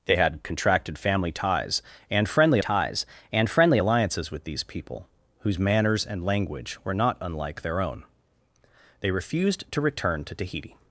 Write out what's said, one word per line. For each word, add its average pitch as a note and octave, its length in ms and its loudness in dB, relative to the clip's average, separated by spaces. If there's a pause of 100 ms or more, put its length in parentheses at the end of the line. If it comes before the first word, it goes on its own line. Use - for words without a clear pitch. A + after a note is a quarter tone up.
They F#2+ 100 4
had E2 280 2
contracted F2+ 540 0
family F#2+ 340 0
ties E2 500 -2 (280)
and G#2 180 2
friendly D#3 320 4
ties E2+ 460 0 (260)
and A2 160 2
friendly E3 300 6
alliances G2+ 540 0
with D2+ 140 -10
these C#2+ 180 -6
people, - 440 -10 (320)
whose G2 200 -2
manners G#2+ 460 2
and F2+ 200 -6
language F2 580 -4
were G2 100 -4
not A2 260 0
unlike D2+ 420 -6
their E2+ 200 -2
own. C#2 220 -4 (1000)
They G2+ 100 0
refused E3 600 -2
to D3 100 -2
return F2 440 -2
to - 100 -10
Tahiti. - 420 -10 (140)